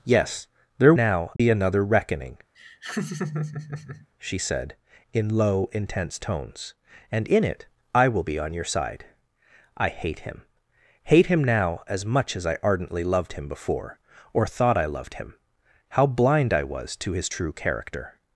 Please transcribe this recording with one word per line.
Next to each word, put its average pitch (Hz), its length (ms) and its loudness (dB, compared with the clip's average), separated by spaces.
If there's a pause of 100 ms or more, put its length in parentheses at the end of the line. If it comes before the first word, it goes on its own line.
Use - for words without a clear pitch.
"Yes, 113 420 0 (320)
there 143 160 10
now 104 400 2
be 117 180 4
another 101 340 4
reckoning," 82 540 0 (1800)
she - 180 -6
said, 71 400 -4 (380)
in 107 220 0
low, 98 360 2
intense 98 460 -4
tones, - 560 -8 (360)
"and 113 160 -2
in 202 180 4
it - 220 -6 (280)
I 127 140 6
will 98 160 0
be 76 140 -2
on 78 140 -4
your 85 120 -6
side. - 420 -4 (680)
I 92 140 -2
hate - 320 -6
him - 240 -14 (600)
hate 165 220 8
him 170 160 2
now 104 440 2
as 98 180 -6
much 120 320 -2
as 87 80 -6
I 82 180 -2
ardently 87 420 0
loved 90 280 0
him 73 160 -8
before - 500 -6 (360)
or 113 120 2
thought 120 300 2
I 82 80 2
loved 69 300 -8
him. - 240 -14 (500)
How 139 180 4
blind 127 460 4
I 76 100 2
was 67 340 -8
to - 160 -6
his 90 180 -4
true 80 240 -4
character!" - 680 -6 (180)